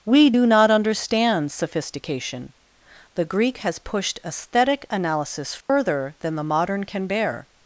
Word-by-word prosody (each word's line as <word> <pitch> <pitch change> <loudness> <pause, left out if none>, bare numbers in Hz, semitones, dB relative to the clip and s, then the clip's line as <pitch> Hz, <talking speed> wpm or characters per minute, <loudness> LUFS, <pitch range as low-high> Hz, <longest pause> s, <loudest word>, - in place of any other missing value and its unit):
We 280 +5 +7
do 245 -1 +4
not 220 -1 +7
understand 220 -5 +2
sophistication. 145 -6 -6 0.6
The 175 - -1
Greek 230 +9 0
has 175 -5 -4
pushed 205 -3 -4
aesthetic 250 - 0
analysis 155 -7 -3
further 150 - -1
than 165 -2 -4
the 150 -1 -5
modern 175 +6 -1
can 195 -1 -6
bear. 210 +3 -2
195 Hz, 135 wpm, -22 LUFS, 155-225 Hz, 0.6 s, We